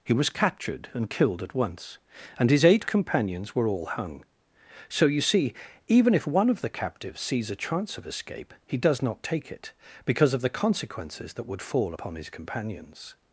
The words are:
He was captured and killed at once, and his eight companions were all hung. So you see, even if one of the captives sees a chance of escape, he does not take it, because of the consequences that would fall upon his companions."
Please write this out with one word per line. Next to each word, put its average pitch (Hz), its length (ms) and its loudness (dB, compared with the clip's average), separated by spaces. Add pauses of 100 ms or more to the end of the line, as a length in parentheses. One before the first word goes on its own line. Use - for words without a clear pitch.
He 120 100 2
was 135 160 2
captured - 640 -2
and 113 160 -4
killed 95 340 2
at 90 100 -10
once, 101 460 -4 (400)
and 120 100 4
his 143 160 6
eight 202 200 8
companions 107 680 0
were 117 120 2
all 92 180 -2
hung. 80 400 -6 (640)
So - 160 2
you 147 160 2
see, 143 320 2 (340)
even 233 260 6
if 165 120 2
one 190 240 2
of 226 120 0
the 117 80 -4
captives - 520 -8
sees 117 300 -2
a 101 40 -4
chance - 420 -4
of 85 100 -12
escape, - 460 -10 (120)
he - 120 -4
does 135 240 2
not 117 220 -2
take - 280 -6
it, - 220 -16 (320)
because 131 280 4
of 127 80 -2
the 123 80 0
consequences - 840 -4
that - 120 -8
would 95 160 -8
fall 101 320 -2
upon 82 240 -8
his 80 140 -10
companions." 85 840 -10 (180)